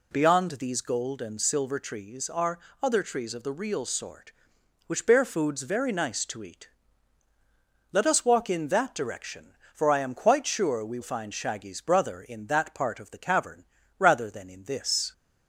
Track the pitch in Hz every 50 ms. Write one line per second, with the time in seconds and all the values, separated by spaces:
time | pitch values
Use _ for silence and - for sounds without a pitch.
0 | _ _ - 139 147 160 175 180 185 170 147 120 135 127 127 120 - - 127 120
1 | 123 131 139 127 123 107 107 107 - - - 143 139 123 139 139 - - 127 107
2 | 98 101 120 131 - - - 170 170 170 170 175 - - - _ - 269 233 202
3 | 170 - - 143 120 110 113 120 110 139 139 156 208 214 202 151 123 - - -
4 | 113 92 80 - _ - _ _ _ _ _ _ _ _ _ _ _ - 160 -
5 | - - 233 262 262 - - 165 151 151 143 135 135 127 185 233 277 262 208 175
6 | 160 127 107 - - - - 113 104 87 78 _ - _ _ _ _ _ _ _
7 | _ _ _ _ _ _ _ _ _ _ _ _ _ _ _ _ _ _ - 185
8 | 220 311 302 - - 240 240 226 - - 185 165 156 139 170 214 269 254 _ -
9 | 139 113 90 - - - - 85 78 90 _ _ _ - _ - 156 151 143 139
10 | 135 127 123 - - 208 262 302 254 - - - 202 156 123 110 107 110 120 120
11 | 113 - 135 113 110 107 - - - 131 107 101 101 98 92 - _ - 175 190
12 | 175 120 90 90 104 - 120 110 107 104 147 151 160 - _ - 143 117 101 -
13 | 107 - - - - - 180 175 - 90 78 - - _ _ _ _ _ _ _
14 | 190 180 151 120 117 104 - 104 95 92 92 95 98 - 135 117 - - - -
15 | - - - _ _ _ _ _ _